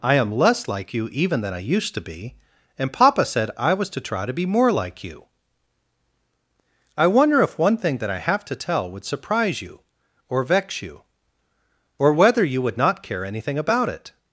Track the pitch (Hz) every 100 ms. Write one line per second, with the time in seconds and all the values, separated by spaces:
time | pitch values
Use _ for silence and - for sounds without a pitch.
0 | 123 139 107 110 190 240 - 101 98 117
1 | 110 123 180 143 101 90 98 202 - -
2 | 85 82 107 - _ _ _ - 135 -
3 | 269 277 - - 110 - 127 190 196 -
4 | - 95 104 131 180 214 254 147 90 -
5 | 90 78 _ _ _ _ _ _ _ _
6 | _ _ _ _ _ _ _ _ _ -
7 | 170 220 302 285 185 - 170 226 170 127
8 | 107 92 - 202 - - - 165 90 95
9 | - 139 - 220 220 131 87 - _ _
10 | _ _ _ 127 131 190 190 - 92 71
11 | _ _ _ _ _ _ _ _ _ _
12 | 143 151 202 247 165 127 127 120 147 190
13 | - 95 95 110 127 143 151 240 233 82
14 | - _ _